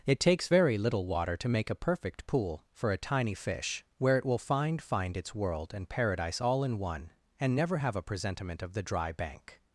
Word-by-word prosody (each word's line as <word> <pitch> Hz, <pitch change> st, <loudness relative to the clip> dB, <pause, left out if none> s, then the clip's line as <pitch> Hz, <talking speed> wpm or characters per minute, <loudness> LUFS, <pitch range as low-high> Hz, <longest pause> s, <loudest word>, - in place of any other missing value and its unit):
It 135 Hz, -1 st, +4 dB
takes 175 Hz, 0 st, +5 dB
very 170 Hz, -10 st, +7 dB
little 105 Hz, -3 st, +1 dB
water 85 Hz, -1 st, -1 dB
to 125 Hz, -, -3 dB
make 110 Hz, -2 st, +1 dB
a -, -, -1 dB
perfect 170 Hz, -, -3 dB
pool -, -, -1 dB
for -, -, -1 dB
a 95 Hz, -, 0 dB
tiny 125 Hz, -6 st, 0 dB
fish, -, -, -3 dB
where 130 Hz, 0 st, +5 dB
it 130 Hz, -, -2 dB
will 125 Hz, -2 st, +3 dB
find 150 Hz, +5 st, 0 dB
find 95 Hz, -6 st, -2 dB
its 90 Hz, -, -7 dB
world 90 Hz, -4 st, -3 dB
and 95 Hz, -4 st, -8 dB
paradise 90 Hz, -7 st, 0 dB
all 125 Hz, +3 st, +2 dB
in 120 Hz, -5 st, -1 dB
one, 85 Hz, -4 st, -5 dB, 0.3 s
and 130 Hz, -2 st, +2 dB
never 170 Hz, +5 st, +2 dB
have 130 Hz, -, -1 dB
a 95 Hz, -, -2 dB
presentiment 95 Hz, -2 st, -5 dB
of 90 Hz, 0 st, -8 dB
the 110 Hz, -, -2 dB
dry 80 Hz, -3 st, -2 dB
bank. 80 Hz, -, -9 dB
105 Hz, 215 wpm, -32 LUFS, 90-130 Hz, 0.3 s, very